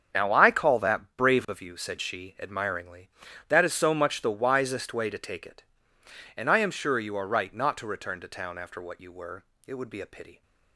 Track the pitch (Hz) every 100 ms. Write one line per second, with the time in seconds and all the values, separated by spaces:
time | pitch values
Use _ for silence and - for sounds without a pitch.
0 | _ 95 101 120 220 240 156 120 98 107
1 | - - 127 127 - 95 92 87 - 90
2 | - 92 92 - 95 98 98 87 87 87
3 | 92 _ - - _ 156 175 - 160 156
4 | 147 - 120 104 123 135 131 127 - 120
5 | 110 101 - 90 - - _ _ _ _
6 | - - - - 120 208 202 - 151 123
7 | 107 101 95 113 95 107 143 - 113 98
8 | - 90 90 - 90 90 87 - 87 87
9 | 90 90 85 92 _ _ - 131 120 107
10 | 90 - - 85 _ _ _